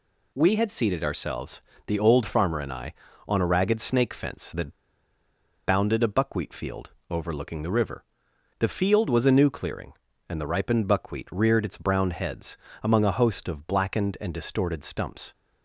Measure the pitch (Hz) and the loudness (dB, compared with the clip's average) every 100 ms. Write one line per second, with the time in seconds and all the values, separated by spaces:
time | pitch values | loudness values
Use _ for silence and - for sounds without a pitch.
0 | _ _ _ 131 170 214 226 - 110 87 | _ _ _ 2 2 4 0 0 0 0
1 | 78 73 78 62 69 - _ - - 104 | -2 -4 -4 -6 -8 -12 _ -20 -4 2
2 | 107 123 107 220 190 78 69 64 64 - | 4 4 2 2 2 0 -6 -8 -10 -14
3 | - - - 101 87 87 95 113 - 127 | -20 -20 -2 0 4 2 2 0 0 0
4 | 123 - - - - 82 73 _ _ _ | 0 -4 -10 -8 -8 -6 -8 _ _ _
5 | _ _ _ _ _ _ - 95 104 113 | _ _ _ _ _ _ 0 2 2 2
6 | 113 117 139 - 73 - 71 55 - _ | 2 0 0 -4 -6 -8 -8 -10 -14 _
7 | _ 85 82 73 71 80 78 110 113 - | _ -6 -4 -6 -6 -6 -2 -2 -2 -6
8 | _ _ _ _ _ _ 208 - 196 208 | _ _ _ _ _ _ -4 0 2 4
9 | 208 120 131 131 143 - 82 50 - - | 4 4 6 6 4 2 -6 -6 -14 -20
10 | _ _ _ 80 76 87 98 117 98 101 | _ _ _ -6 -2 -2 0 0 2 0
11 | - 71 - 90 110 113 104 - - 95 | 0 -10 -8 0 4 4 0 -2 0 2
12 | 95 87 85 58 - - - - 110 113 | 0 -2 -6 -6 -10 -10 -18 -6 2 4
13 | 104 95 117 - - 73 - 98 95 110 | 4 2 0 0 -8 -8 -2 -2 0 -2
14 | 101 - 98 82 - - 90 80 - - | -2 -4 -6 -6 -6 -4 -2 -4 -6 -6
15 | 80 - - _ _ _ | -6 -6 -10 _ _ _